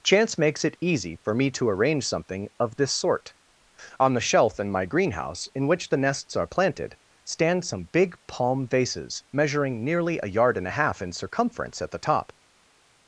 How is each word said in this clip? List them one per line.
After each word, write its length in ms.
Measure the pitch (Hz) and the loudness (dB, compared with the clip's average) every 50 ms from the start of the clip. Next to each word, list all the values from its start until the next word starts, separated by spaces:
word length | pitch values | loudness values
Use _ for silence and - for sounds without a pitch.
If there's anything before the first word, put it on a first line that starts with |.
| - | 4
Chance 360 | - 185 202 226 214 - - | 4 4 4 4 2 2 2
makes 260 | 151 156 147 - - | 2 2 2 2 -2
it 120 | 156 - _ | -2 -2 _
easy 380 | 165 180 170 120 92 87 80 - | 0 0 0 0 -2 -6 -10 -6
for 160 | _ 107 107 | _ -2 0
me 160 | 120 135 139 | 2 0 0
to 180 | 131 - 131 113 | 0 0 0 0
arrange 380 | 98 90 110 147 160 139 110 | 2 2 2 2 2 0 -2
something 420 | - - 85 - - 92 95 101 - _ _ | -2 -4 -4 -4 -6 -8 -8 -8 -10 _ _
of 180 | 120 113 113 | -2 -2 0
this 140 | - 139 131 | -2 -2 0
sort. 440 | - - - 175 120 - _ - - _ _ _ _ _ _ _ _ - - - - - | 0 0 2 0 0 0 _ -14 -20 _ _ _ _ _ _ _ _ -20 -20 -20 0 2
On 160 | 131 135 127 | 4 4 4
the 120 | 120 - | 2 2
shelf 320 | - - 175 135 110 - - | 4 4 4 4 4 2 -2
in 120 | 101 101 | -4 -2
my 160 | 98 92 95 | 0 -2 -2
greenhouse 600 | 90 131 165 196 160 101 82 65 67 85 - - - _ | 0 0 0 0 0 -2 -4 -6 -8 -8 -10 -12 -10 _
in 140 | 135 139 | -2 0
which 220 | 143 180 175 - - | 0 0 0 0 -2
the 80 | 165 | 0
nests 380 | 139 135 139 139 - - - - | 2 2 0 0 -2 -8 -6 -2
are 120 | 104 85 | -2 -2
planted 500 | - - - 190 180 - - - - - _ _ _ _ _ _ | -2 0 0 0 0 0 -4 -10 -10 -10 _ _ _ _ _ _
stand 400 | - - - 165 165 180 180 170 | -12 -2 0 0 2 2 0 -2
some 180 | - - 95 87 | -4 -8 -8 -8
big 320 | - - 160 190 180 - _ _ | 0 2 2 2 2 0 _ _
palm 400 | - - - 123 123 131 135 131 | -16 -4 0 0 0 2 0 0
vases 600 | 113 - 131 127 117 - 85 67 60 - - _ _ - | 2 2 2 2 2 -2 -8 -8 -10 -12 -14 _ _ 0
measuring 500 | 139 151 147 139 147 143 135 127 110 113 | 0 0 2 2 0 0 -2 -2 -4 -2
nearly 340 | 143 170 170 170 175 165 - - | -2 0 0 0 0 -2 -2 -4
a 60 | 101 | -2
yard 260 | 90 110 120 127 113 | 2 4 4 4 4
and 120 | 104 92 | 2 -2
a 120 | 92 - | -4 0
half 240 | 143 151 131 90 - | 0 0 0 0 -4
in 120 | 98 90 87 | -6 -8 -8
circumference 680 | - - 90 - - 240 240 - - 65 60 - - | -8 -10 -4 -2 0 0 0 -2 -6 -8 -8 -6 -8
at 80 | - - | -8 -6
the 160 | - 165 - | -6 -4 0
top. 260 | 156 151 110 - - - _ _ _ _ _ _ _ _ _ _ _ _ _ _ | 0 0 0 0 -4 -18 _ _ _ _ _ _ _ _ _ _ _ _ _ _